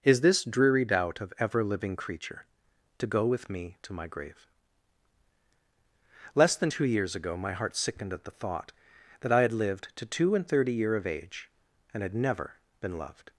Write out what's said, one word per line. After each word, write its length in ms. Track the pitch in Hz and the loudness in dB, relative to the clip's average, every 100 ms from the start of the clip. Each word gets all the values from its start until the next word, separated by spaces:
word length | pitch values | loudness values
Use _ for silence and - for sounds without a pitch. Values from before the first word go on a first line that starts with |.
Is 180 | 139 127 | 6 6
this 220 | 160 190 | 6 4
dreary 400 | 120 117 135 131 | 0 4 6 6
doubt 380 | 117 95 87 - | 4 2 0 -4
of 100 | 95 - | -12 -4
ever 260 | 110 117 | 0 0
living 320 | 104 98 98 | 0 -2 -4
creature 500 | 92 - 85 - - - _ _ _ _ _ | -6 -8 -10 -12 -14 -20 _ _ _ _ _
to 80 | |
go 220 | 113 110 113 | -2 0 2
with 240 | 123 - | -2 -4
me 260 | 95 87 - | -10 -10 -14
to 100 | - | -12
my 140 | 90 82 | -10 -10
grave? 400 | - 73 - _ _ _ _ _ _ _ _ _ _ _ _ _ _ _ _ _ - - | -10 -12 -16 _ _ _ _ _ _ _ _ _ _ _ _ _ _ _ _ _ -20 -4
Less 220 | 139 170 | 4 6
than 160 | - 165 | 4 -2
two 160 | - 139 | 0 0
years 280 | 107 95 | 2 0
ago 220 | 92 85 87 | -4 -6 -4
my 160 | 95 | -6
heart 240 | 90 - - | -4 -6 -2
sickened 380 | - - 98 | -4 -4 -8
at 100 | 90 | -8
the 60 | - | -10
thought 420 | - 101 87 - _ _ - - - | -8 -6 -6 -8 _ _ -20 -20 -10
that 120 | 127 | 2
I 100 | 120 | 4
had 100 | 120 | 4
lived 380 | 113 104 95 - - | 2 0 -2 -10 -14
to 100 | 113 | -10
two 280 | - 175 | 0 2
and 140 | 208 175 | 2 2
thirty 240 | 143 127 | 2 2
year 240 | 117 110 110 | 0 0 0
of 100 | 90 | -2
age 440 | 78 - - - _ _ _ _ | -6 -8 -16 -16 _ _ _ _
and 100 | 107 | -6
had 120 | 95 | -4
never 400 | 110 131 113 69 - _ _ | 0 0 -2 -6 -12 _ _
been 160 | 95 85 | -6 -6
loved. 320 | 71 - - | -8 -12 -20